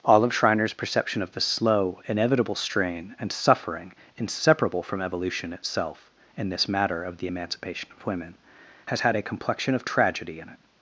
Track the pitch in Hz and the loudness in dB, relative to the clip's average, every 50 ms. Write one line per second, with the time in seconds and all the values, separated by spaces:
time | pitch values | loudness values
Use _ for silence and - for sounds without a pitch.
0 | - - 110 107 113 123 - - - 110 107 110 110 107 - - 113 - - 113 | 8 8 8 8 8 4 2 4 4 4 6 4 2 0 -2 -6 -6 0 0 0
1 | - - - 113 95 90 - - - - - - 117 110 110 104 95 92 90 - | 0 0 -4 -4 -4 -4 -4 -4 -4 -2 -2 0 2 2 4 4 2 0 -2 -6
2 | - - 110 104 110 123 135 127 113 98 101 - - - - 104 95 90 85 85 | -6 -4 0 2 2 2 4 2 2 0 -2 -6 -6 -2 0 0 0 0 -2 -6
3 | 85 101 123 - - 98 - - - 143 127 - - 90 82 85 87 92 - - | -10 -14 -10 -8 -8 -6 -6 2 4 4 4 4 2 -8 -8 -10 -12 -16 -20 -20
4 | - - _ - 117 101 - - - 156 156 - 123 92 90 90 85 - 104 95 | -20 -20 _ -8 -6 -6 -6 2 4 4 6 6 4 0 0 -4 -4 -4 -6 -4
5 | 92 90 90 87 90 92 - - - 85 85 - - - - 107 85 78 73 - | -4 -4 -4 -2 -2 -2 -2 -4 -8 -8 -10 -10 -10 -6 -4 -2 -4 -4 -6 -12
6 | - _ _ _ - _ _ - 107 95 90 82 - - 98 98 101 92 87 85 | -20 _ _ _ -20 _ _ -6 -4 -4 -2 -2 -2 0 2 2 2 2 0 -2
7 | 87 90 87 85 95 92 90 87 87 - - - - 95 85 - - _ - - | -4 -8 -8 -6 -6 -6 -6 -6 -6 -8 -8 -8 -8 -10 -8 -8 -10 _ -16 -8
8 | - 107 95 87 82 87 90 _ _ - - - - - - - - - 127 117 | -6 -4 -4 -4 -6 -10 -16 _ _ -20 -20 -20 -20 -20 -20 -18 -8 -6 -4 0
9 | - 120 113 107 101 - - 131 - - 113 - - - 131 120 - - - 131 | 2 2 2 2 -2 -4 -8 -4 -2 -4 -2 -2 0 0 0 0 -2 0 2 4
10 | 113 95 85 - - 87 80 80 85 - - _ _ _ _ _ | 4 4 2 -2 -8 -10 -12 -12 -14 -16 -20 _ _ _ _ _